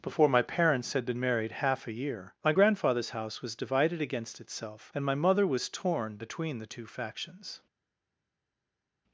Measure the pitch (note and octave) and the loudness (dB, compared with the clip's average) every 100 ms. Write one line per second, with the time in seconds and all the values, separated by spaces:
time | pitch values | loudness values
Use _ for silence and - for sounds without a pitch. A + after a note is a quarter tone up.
0 | - - D3 B2+ A#2 - E3+ C3 - C3+ | -6 4 6 6 2 2 4 4 0 -2
1 | A#2 A#2+ B2+ A#2+ A2 - C#3 C3 - A2+ | -2 0 2 2 0 0 0 0 -4 -6
2 | C#3+ A2 F#2 _ D#3 D#3 G#3 G3+ C#3+ A#2+ | -4 -6 -10 _ 2 6 6 6 2 2
3 | A#2 A#2+ A2 - A#2+ G#2+ A#2 C3 D#3+ E3 | 0 -4 -6 -6 -10 -8 -2 2 2 0
4 | C#3+ B2+ A2+ - - - A2 G#2+ - D3 | -4 -4 -6 -14 -14 -10 -10 -12 -10 -4
5 | C#3 C#3 F3 F#3+ F#3+ B2+ - - F#3 D#3 | -2 2 4 4 4 0 -2 -4 -2 0
6 | A2 G#2 A2+ - D#3+ B2 A2 - A2 - | -2 -8 -10 -6 -6 -6 -8 -12 -12 -8
7 | A2 - - F3+ - - _ _ _ _ | -8 -8 -12 -12 -16 -16 _ _ _ _
8 | _ _ _ _ _ _ _ _ _ _ | _ _ _ _ _ _ _ _ _ _
9 | _ | _